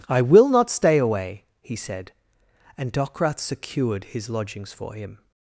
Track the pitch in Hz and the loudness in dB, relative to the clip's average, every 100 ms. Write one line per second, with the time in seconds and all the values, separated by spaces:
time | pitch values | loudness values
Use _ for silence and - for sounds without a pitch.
0 | - 127 127 190 277 247 240 - 170 151 | 0 0 8 8 8 4 2 2 2 4
1 | 120 104 92 98 _ _ - 113 - 95 | 2 -2 -6 -12 _ _ -12 -12 -10 -12
2 | 92 _ _ _ _ _ _ - 127 143 | -12 _ _ _ _ _ _ -10 -6 -4
3 | 139 - 160 143 - 135 - - 123 98 | -6 -2 -4 -4 -10 -10 -8 -4 -2 -4
4 | - 117 104 113 104 104 101 - - 107 | -8 -12 -8 -8 -8 -10 -16 -14 -14 -12
5 | 101 104 _ _ | -14 -16 _ _